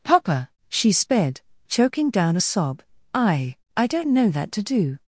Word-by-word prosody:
"Papa," 175 - +2 0.2
she 225 - +3
sped, 175 - +1 0.3
choking 255 +5 +2
down 175 -8 +1
a - - +2
sob, 165 -7 0 0.3
"I 155 - 0 0.2
I 230 +2 +2
don't 320 -3 -1
know 250 -5 +4
that 145 -4 -4
to 210 - -3
do." 195 - -2
205 Hz, 160 wpm, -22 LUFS, -, 0.3 s, know